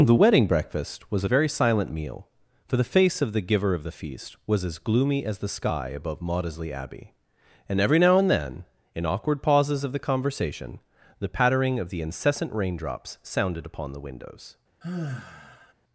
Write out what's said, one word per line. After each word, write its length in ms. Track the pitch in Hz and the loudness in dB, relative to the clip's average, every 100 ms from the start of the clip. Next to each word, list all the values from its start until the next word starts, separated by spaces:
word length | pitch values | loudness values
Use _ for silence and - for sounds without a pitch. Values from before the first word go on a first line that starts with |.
The 120 | 117 | 8
wedding 340 | 120 214 202 98 | 8 8 6 4
breakfast 640 | 82 - - 71 - - | 2 0 -6 -6 -12 -4
was 140 | 98 | -2
a 100 | 95 | 2
very 160 | 127 156 | 2 2
silent 420 | - 120 110 92 | 2 2 2 0
meal, 380 | 80 73 50 - _ _ _ _ | -4 -6 -10 -16 _ _ _ _
for 80 | 123 | -2
the 160 | 120 | 2
face 300 | 185 185 - | 4 4 2
of 100 | 123 | 0
the 80 | 107 | 0
giver 320 | 95 104 98 | 2 2 2
of 100 | 87 | 0
the 140 | 78 - | -4 -8
feast 400 | 76 65 - - - | -10 -10 -14 -14 -2
was 160 | 104 | 0
as 140 | 90 82 | 0 -4
gloomy 480 | - 113 139 139 | 0 2 2 0
as 140 | - 101 | -2 -4
the 100 | 101 | -6
sky 400 | - - 78 65 | -4 -4 -4 -4
above 320 | 69 82 76 | -6 -6 -4
Maudesley 500 | 85 87 85 80 82 | -2 -2 -2 -6 -8
Abbey; 440 | 67 67 - - _ _ _ _ _ - | -8 -10 -12 -18 _ _ _ _ _ -2
and 140 | 98 | 0
every 180 | 104 160 | 4 4
now 200 | 175 185 | 6 6
and 120 | 196 | 4
then, 360 | 101 69 73 - _ _ | 2 0 -8 -14 _ _
in 120 | 82 85 | -4 -2
awkward 360 | 95 - 143 | -2 -2 0
pauses 420 | - 143 143 143 | 4 4 4 -2
of 80 | 135 | -2
the 140 | 139 - | -4 -2
conversation, 760 | 131 135 - 82 - 60 - _ _ - _ | -2 -2 -2 -4 -4 -12 -12 _ _ -20 _
the 120 | 95 | -6
pattering 480 | - 123 131 131 127 | 2 2 2 0 -2
of 100 | 87 | -4
the 140 | 87 | -4
incessant 500 | 80 - 147 143 156 | -6 0 0 0 -4
raindrops 640 | 110 95 87 76 62 - - | -2 -2 -2 -6 -8 -12 -18
sounded 420 | - - 95 82 | -6 -2 -2 -2
upon 280 | 76 - 71 | -8 -8 -8
the 80 | 69 | -8
windows. 580 | 69 64 - - - _ _ _ 170 180 151 127 - - - - _ _ _ | -10 -12 -14 -16 -20 _ _ _ -10 -8 -6 -8 -12 -20 -20 -20 _ _ _